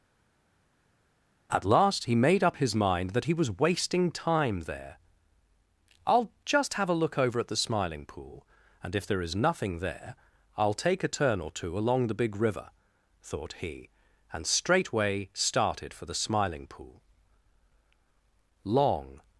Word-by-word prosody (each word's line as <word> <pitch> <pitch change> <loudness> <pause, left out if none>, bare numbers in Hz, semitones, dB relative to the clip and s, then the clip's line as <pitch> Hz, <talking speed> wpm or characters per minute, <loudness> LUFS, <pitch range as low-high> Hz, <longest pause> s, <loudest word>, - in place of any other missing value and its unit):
At - - 0
last 200 -1 +5
he 120 - 0
made 175 - +5
up 175 - +3
his 130 -7 0
mind 95 -3 +1
that 120 - -1
he 170 - +2
was 160 - -2
wasting 180 +3 +2
time 155 - 0
there. 70 -3 -11 1.1
"I'll 235 -4 +4
just 285 -2 +2
have 200 -2 -1
a 175 -2 +2
look 160 -2 -1
over 120 -3 +2
at - - -8
the 105 - -5
Smiling 95 -10 -1
Pool, - - -18 0.4
and - - -9
if 100 - -1
there 100 -4 -2
is 85 0 -5
nothing 110 - -1
there, 95 -4 -8 0.4
I'll 105 -1 +2
take 175 - 0
a 160 - +1
turn 135 -10 +1
or - - -9
two - - -7
along 125 +3 +1
the 110 +1 -5
Big 110 -4 -1
River," 110 -3 -2 0.5
thought - - -10
he 65 - -11 0.4
and - - -8
straightway 105 - +2
started - - 0
for - - -14
the - - -10
Smiling 95 -10 -1
Pool. - - -20 1.6
Long 95 - 0
115 Hz, 150 wpm, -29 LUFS, 95-160 Hz, 1.6 s, last